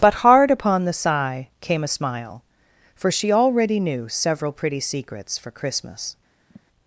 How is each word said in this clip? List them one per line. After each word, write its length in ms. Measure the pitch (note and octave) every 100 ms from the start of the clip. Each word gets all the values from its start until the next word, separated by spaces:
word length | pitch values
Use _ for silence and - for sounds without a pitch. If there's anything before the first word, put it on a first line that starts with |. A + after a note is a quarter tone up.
But 140 | G#3
hard 340 | - A#3+ C4 C#4
upon 360 | C4+ G#3 F#3
the 80 | F3+
sigh 540 | E3 F3 D3+ C3+ C3 C3 _
came 220 | - D#3+
a 40 | D3
smile, 560 | - C#3 A#2+ A#2 G#2+ _ _ _ _ _
for 160 | _ F#3+
she 200 | - G#3
already 480 | G#3 B3+ A#3+ A3 G#3+
knew 300 | F3+ B2+ A2+
several 420 | - F3 D3+ D3
pretty 280 | C#3+ D#3+ C#3
secrets 580 | - C#3+ A#2+ G#2+ - -
for 140 | B2
Christmas. 640 | - C#3 - - G#2 - - _ _ _ - _ _